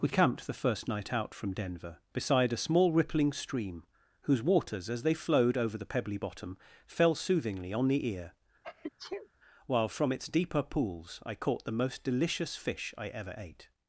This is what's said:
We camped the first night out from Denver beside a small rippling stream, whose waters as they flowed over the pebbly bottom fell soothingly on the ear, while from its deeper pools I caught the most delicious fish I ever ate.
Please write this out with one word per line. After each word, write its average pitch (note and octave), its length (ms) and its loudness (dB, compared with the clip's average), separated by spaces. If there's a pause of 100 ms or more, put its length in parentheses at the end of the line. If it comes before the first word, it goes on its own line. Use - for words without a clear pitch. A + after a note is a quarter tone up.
We C#3 80 0
camped D#3 380 2
the A#2+ 60 -6
first - 340 0
night G#2 260 -2
out A2+ 220 -2
from G2 180 -4
Denver F2+ 460 -6 (120)
beside B2+ 400 4
a A#2 60 0
small F3 340 4
rippling D3+ 400 4
stream, G2 520 -4 (400)
whose C3 180 2
waters A#2 480 0
as A#2 140 -4
they D#3 100 2
flowed C3 440 4
over A2+ 200 0
the G2+ 80 -6
pebbly G#2 320 -2
bottom F#2 400 -8 (300)
fell E3+ 260 4
soothingly G#2+ 580 0
on B2 160 2
the C3+ 200 2
ear, F2+ 260 -4 (1300)
while A2+ 220 2
from C3+ 240 0
its - 160 -6
deeper D#3+ 340 0
pools F2+ 600 -4
I A2 120 -6
caught - 280 -2
the A2+ 80 -4
most B2 320 -2
delicious D3+ 500 0
fish - 440 -6
I G#2 100 -8
ever G2 300 -8
ate. F2 320 -16 (180)